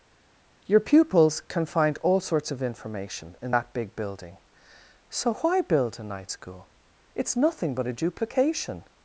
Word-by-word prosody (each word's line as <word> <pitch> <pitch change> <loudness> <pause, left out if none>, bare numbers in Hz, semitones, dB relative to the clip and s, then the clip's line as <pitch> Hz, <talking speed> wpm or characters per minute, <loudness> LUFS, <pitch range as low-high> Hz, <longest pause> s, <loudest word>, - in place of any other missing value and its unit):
Your 215 - +6
'pupils' 210 - +5
can 170 -2 -3
find 155 -2 +1
all 185 +3 +3
sorts 155 -5 -1
of 135 -2 -5
information 100 -8 -7
in 125 0 -7
that 120 0 0
big 115 -5 -6
building. 100 -5 -9 0.7
So 235 -3 -1
why 355 +7 +2
build 135 - +1
a - - -10
night 95 -2 -8
school? 90 +1 -11 0.4
It's - - -2
nothing 245 - +1
but 130 -1 -2
a 125 - -2
duplication!" 230 - -1
145 Hz, 155 wpm, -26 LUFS, -, 0.7 s, Your